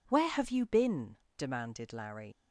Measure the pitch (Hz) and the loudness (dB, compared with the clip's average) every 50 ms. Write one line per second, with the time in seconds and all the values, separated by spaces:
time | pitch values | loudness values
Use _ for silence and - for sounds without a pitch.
0 | _ - 247 294 320 330 - 294 262 - 247 254 247 - - 220 254 254 202 143 | _ 4 4 4 4 4 0 -2 -2 0 0 0 0 4 4 4 4 4 0 -2
1 | 113 98 107 _ _ _ _ - 151 131 127 120 117 117 113 - 117 - - 113 | -4 -8 -12 _ _ _ _ -8 -6 -4 -4 -4 -4 -6 -8 -10 -10 -10 -8 -8
2 | 107 107 107 107 107 104 - _ _ _ | -8 -8 -10 -10 -12 -14 -16 _ _ _